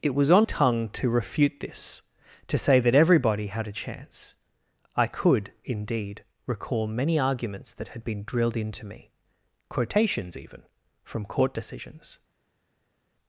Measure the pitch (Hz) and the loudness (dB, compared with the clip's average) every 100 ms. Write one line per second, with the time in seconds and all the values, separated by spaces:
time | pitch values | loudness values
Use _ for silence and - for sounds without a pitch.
0 | 147 139 139 185 220 - 135 117 113 - | 0 2 6 6 6 2 2 2 -2 -2
1 | 127 120 - - 143 _ - - - - | 0 0 0 2 2 _ -10 -6 -6 -8
2 | _ _ _ - - 147 - 131 120 131 | _ _ _ -20 -4 0 4 4 6 6
3 | 160 170 117 104 101 107 107 104 - 113 | 6 6 4 0 -4 -4 -6 -8 -10 -12
4 | - - - - _ _ _ _ _ - | -12 -10 -10 -12 _ _ _ _ _ -2
5 | 117 - 180 120 101 _ - 110 104 113 | 0 2 4 4 0 _ -6 -6 -4 -4
6 | 101 104 _ _ - 110 - 117 107 110 | -6 -10 _ _ -8 -8 -2 -2 -2 -2
7 | 147 160 135 127 110 101 - - - 117 | 0 2 0 -2 -4 -6 -10 -10 -10 -8
8 | 117 104 104 123 117 113 107 104 104 60 | -6 -6 -2 0 0 0 -4 -6 -10 -14
9 | - _ _ _ _ _ _ - 117 208 | -18 _ _ _ _ _ _ -4 0 2
10 | 226 - 90 76 - - _ _ _ _ | 2 -2 -6 -12 -14 -20 _ _ _ _
11 | - 117 104 - 131 - - - - 156 | -10 -8 -4 0 0 0 -8 -8 -14 -12
12 | - - _ _ _ _ _ _ _ _ | -12 -12 _ _ _ _ _ _ _ _
13 | _ _ | _ _